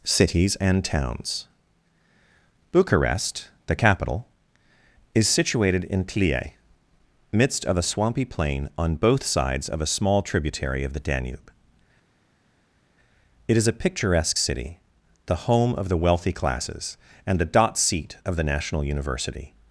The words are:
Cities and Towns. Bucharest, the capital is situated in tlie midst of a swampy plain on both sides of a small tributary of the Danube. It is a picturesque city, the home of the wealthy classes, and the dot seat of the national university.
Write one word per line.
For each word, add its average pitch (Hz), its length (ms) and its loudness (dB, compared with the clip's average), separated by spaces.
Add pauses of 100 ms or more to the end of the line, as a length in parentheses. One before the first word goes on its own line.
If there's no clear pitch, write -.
Cities 92 520 2
and 95 280 2
Towns. - 600 -6 (1300)
Bucharest, 85 800 2 (180)
the 85 80 2
capital 104 520 2 (880)
is 110 140 4
situated 95 560 2
in 95 220 0
tlie 85 480 0 (760)
midst 117 340 2
of 92 120 0
a 87 60 2
swampy 117 420 -2
plain 71 520 -2
on 82 180 0
both 120 280 2
sides 67 460 -2
of 80 100 -4
a 78 60 -2
small 101 380 0
tributary 71 600 -4
of 67 100 -6
the 73 60 -6
Danube. 65 520 -6 (2000)
It 117 80 4
is 113 120 4
a 113 60 2
picturesque 90 680 0
city, 71 420 -4 (480)
the - 180 -2
home 120 300 2
of 95 140 -6
the 90 80 2
wealthy 87 360 2
classes, - 640 -6 (300)
and 92 120 0
the 85 60 2
dot 110 320 2
seat - 480 -2
of 90 120 -4
the 82 80 0
national 73 380 -2
university. 69 720 -4 (140)